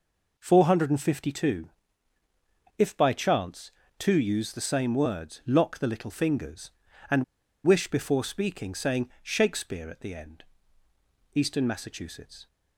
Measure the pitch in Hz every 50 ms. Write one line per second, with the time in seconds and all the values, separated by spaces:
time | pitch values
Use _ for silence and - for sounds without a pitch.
0 | _ _ _ _ _ _ _ _ - - 180 185 170 160 185 175 160 139 147 139
1 | - 165 143 - - 147 139 - - 147 107 85 80 - _ _ _ _ _ _
2 | _ _ _ _ _ _ _ _ _ _ _ _ _ _ _ - 208 - - -
3 | 156 135 113 - - 190 170 117 90 87 - - - - _ _ _ _ _ _
4 | - 196 196 160 117 101 104 107 110 - - 120 - - 147 135 131 120 117 131
5 | 147 131 101 82 80 76 - - _ 120 127 156 165 - - - 143 120 113 -
6 | - 110 - - 165 160 147 117 82 73 78 - - - _ _ _ _ _ -
7 | - - 143 135 127 _ _ _ _ _ _ _ - 165 190 175 - - - 156
8 | - - 147 131 120 - - - 202 202 - - 113 92 92 - - 143 127 127
9 | 123 - - - _ - - - 220 208 - - - _ 98 85 80 80 - _
10 | - 101 90 80 78 78 80 _ - _ _ _ _ _ _ _ _ _ _ _
11 | _ _ _ _ _ _ _ 147 143 - - 147 131 120 110 - - 113 - -
12 | 90 85 - - - _ - - - _ _ _ _ _ _